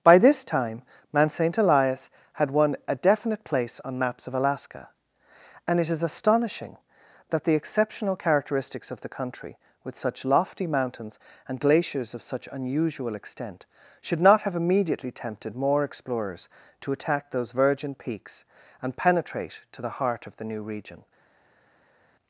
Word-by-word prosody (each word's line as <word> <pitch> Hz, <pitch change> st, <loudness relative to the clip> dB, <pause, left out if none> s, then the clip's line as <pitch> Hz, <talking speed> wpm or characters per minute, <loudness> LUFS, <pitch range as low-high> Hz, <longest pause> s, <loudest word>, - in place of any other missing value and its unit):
By 170 Hz, +1 st, +12 dB
this 265 Hz, +6 st, +8 dB
time 120 Hz, -, -2 dB, 0.3 s
Mount 150 Hz, +1 st, +4 dB
Saint 165 Hz, +6 st, +1 dB
Elias 135 Hz, -9 st, +4 dB, 0.2 s
had 150 Hz, -2 st, 0 dB
won 150 Hz, +1 st, +3 dB
a -, -, 0 dB
definite 215 Hz, -, +2 dB
place 130 Hz, -, -1 dB
on 130 Hz, -1 st, -7 dB
maps 125 Hz, 0 st, -3 dB
of 130 Hz, -, -8 dB
Alaska, 140 Hz, +1 st, -1 dB, 0.8 s
and 175 Hz, 0 st, +3 dB
it 165 Hz, -, +1 dB
is 165 Hz, -1 st, -1 dB
astonishing 220 Hz, +7 st, +2 dB, 0.5 s
that 160 Hz, -2 st, 0 dB
the 160 Hz, -2 st, +3 dB
exceptional 210 Hz, +4 st, +1 dB
characteristics 145 Hz, -6 st, 0 dB
of -, -, -9 dB
the -, -, -9 dB
country, -, -, -9 dB, 0.3 s
with -, -, -10 dB
such -, -, -2 dB
lofty 165 Hz, +7 st, +1 dB
mountains 125 Hz, -7 st, -3 dB, 0.3 s
and 130 Hz, 0 st, -5 dB
glaciers 145 Hz, -5 st, +2 dB
of 120 Hz, -, -10 dB
such 130 Hz, -, -5 dB
unusual 135 Hz, -2 st, -2 dB
extent, 105 Hz, -, -9 dB, 0.3 s
should 170 Hz, -1 st, -1 dB
not 200 Hz, +3 st, +8 dB
have 200 Hz, -3 st, -3 dB
immediately 170 Hz, -6 st, 0 dB
tempted 115 Hz, 0 st, -9 dB
more 140 Hz, +2 st, +2 dB
explorers 115 Hz, -10 st, -5 dB, 0.3 s
to 140 Hz, -, -4 dB
attack 145 Hz, +1 st, -2 dB
those 120 Hz, -2 st, -3 dB
virgin 140 Hz, +2 st, +1 dB
peaks 120 Hz, -6 st, -6 dB, 0.4 s
and 130 Hz, -1 st, -5 dB
penetrate 175 Hz, +1 st, 0 dB
to -, -, -10 dB
the -, -, -7 dB
heart 120 Hz, -4 st, -2 dB
of -, -, -17 dB
the 110 Hz, -, -10 dB
new 110 Hz, -1 st, -6 dB
region. 105 Hz, -1 st, -11 dB
140 Hz, 155 wpm, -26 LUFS, 130-170 Hz, 0.8 s, By